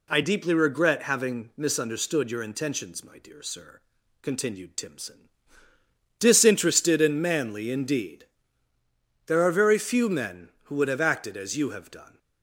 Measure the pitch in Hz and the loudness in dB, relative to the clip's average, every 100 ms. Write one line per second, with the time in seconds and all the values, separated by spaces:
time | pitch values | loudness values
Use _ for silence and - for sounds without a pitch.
0 | _ 151 151 202 175 165 156 135 165 139 | _ 0 2 -2 0 2 2 2 2 2
1 | - 135 127 120 110 - 147 147 120 113 | -2 -4 -2 -6 -10 -6 -4 -2 -4 -6
2 | - 160 117 117 107 104 151 131 98 82 | -2 -2 -2 -4 -6 -6 -6 -6 -10 -16
3 | - 76 - 147 - 85 82 - _ _ | -16 -20 -20 -16 -14 -14 -16 -20 _ _
4 | _ _ - 127 127 98 87 - - 73 | _ _ -8 -6 -6 -8 -12 -12 -12 -14
5 | - - _ _ _ - _ _ _ _ | -16 -16 _ _ _ -20 _ _ _ _
6 | _ _ 233 - 226 202 170 - 170 156 | _ _ 6 8 6 6 2 2 2 4
7 | 156 147 175 160 117 104 110 135 127 139 | 2 2 0 -2 -2 -6 -6 -4 -2 -4
8 | 90 82 - _ _ _ _ _ _ _ | -4 -14 -20 _ _ _ _ _ _ _
9 | _ _ - 160 175 170 214 214 - 240 | _ _ -2 2 2 4 4 4 2 0
10 | 233 165 104 90 87 _ _ 143 139 131 | 2 0 -4 -10 -20 _ _ -2 0 0
11 | 160 139 - 98 98 143 139 101 - 80 | 0 0 -6 -10 -8 -4 -4 -6 -16 -20
12 | 73 _ _ _ | -20 _ _ _